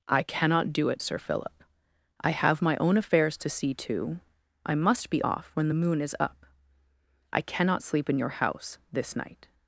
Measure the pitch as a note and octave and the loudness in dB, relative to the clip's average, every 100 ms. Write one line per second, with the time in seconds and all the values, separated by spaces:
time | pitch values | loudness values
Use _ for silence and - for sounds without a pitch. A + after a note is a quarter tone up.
0 | - C3+ - - D#3+ E3 - D3+ C#3+ - | 2 0 0 0 4 4 2 0 0 -2
1 | - - - B1 - _ _ _ _ _ | -4 -6 -2 -4 -4 _ _ _ _ _
2 | _ _ D#3+ D#3 D3+ D#3 E3+ D3+ E3 G#3 | _ _ -2 2 2 4 2 2 4 2
3 | - E3 D#3 - C#3+ - C#3 C3 - G#2 | 4 4 4 -2 -6 -2 -4 -4 -4 -4
4 | C3+ E3 _ _ _ _ - D3+ F3+ A#3+ | -4 -6 _ _ _ _ -2 2 2 2
5 | - D#3 - - - - D#3 D#3+ E3+ D#3 | 0 -2 0 -2 -4 -2 0 2 2 0
6 | C#3+ - - - - _ _ _ _ _ | -2 -2 -4 -4 -20 _ _ _ _ _
7 | _ _ _ - - - F3+ F#3 - D3+ | _ _ _ -4 -2 0 0 0 0 -2
8 | C#3+ C#3 B2 - A2+ - - - _ B2+ | 0 -2 -2 -2 -2 -2 -12 -14 _ -6
9 | - - - - - _ | -4 -6 -8 -14 -20 _